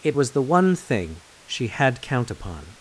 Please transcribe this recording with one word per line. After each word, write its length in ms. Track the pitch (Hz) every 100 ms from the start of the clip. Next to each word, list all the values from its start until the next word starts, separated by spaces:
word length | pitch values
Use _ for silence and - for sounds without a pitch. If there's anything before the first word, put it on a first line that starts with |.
It 140 | 156
was 200 | 139 127
the 100 | 143
one 320 | 131 175 185
thing 480 | 180 - 113 85 80 - -
she 220 | - - 120
had 360 | - 135 120
count 260 | - 127 117
upon. 460 | 95 95 80 76 -